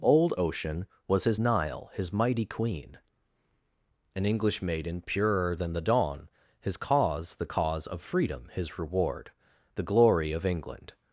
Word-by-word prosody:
Old 165 +2 +6
ocean 85 +1 -2 0.2
was 95 0 +3
his 110 -2 +3
Nile, 110 -9 0
his 95 -1 -4
mighty 115 +2 +2
queen 105 -7 -5 1.2
An 95 +1 -2
English 105 -1 +1
maiden 85 0 -3
purer 95 -2 +1
than 85 -1 -3
the 85 - -2
dawn, 75 -3 +1 0.3
His - - -3
cause 80 +3 +1
the - - -5
cause 80 0 -1
of - - -8
Freedom, 60 - -2
his 90 -3 -6
reward 90 +2 -2 0.4
The - - -3
glory 100 -8 +5
of 80 +4 -4
England. 85 -5 -4
90 Hz, 145 wpm, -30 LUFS, 80-105 Hz, 1.2 s, Old